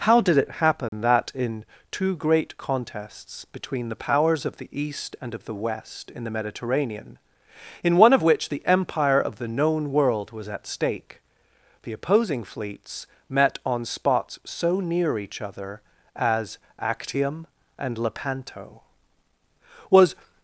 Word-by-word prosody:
How 230 +2 +8
did 180 -7 +3
it 140 - -3
happen 120 -9 +1
that, 120 0 +3
in 115 -4 -4 0.3
two 190 -1 -1
great 160 0 +1
contests 120 -6 -7
between 120 -3 -7
the 115 - -8
powers 155 +1 +2
of - - -8
the - - -11
East 145 0 -5
and 120 -3 -7
of - - -12
the - - -7
West 110 +1 -7
in 120 - -9
the 115 - -5
Mediterranean, 110 +2 -4 0.7
in 175 0 +4
one 220 +5 +11
of 270 - +6
which 165 -1 +4
the 145 - -5
empire 155 -7 +3
of - - -4
the 120 -2 -6
known 150 +4 0
world 125 -8 +2
was 110 -2 -10
at 105 - -8
stake, - - -4 0.6
the - - -7
opposing 165 - +1
fleets 100 +2 -9 0.2
met 140 +1 +3
on 120 -2 -1
spots - - -1
so 175 +3 -1
near 170 - 0
each 100 0 -8
other 100 0 -9 0.3
as 110 -3 0 0.2
Actium 140 +4 -3 0.3
and 125 -4 -5
Lepanto? 130 +3 -6 1.1
Was 185 -5 +8
135 Hz, 145 wpm, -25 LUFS, 115-160 Hz, 1.1 s, one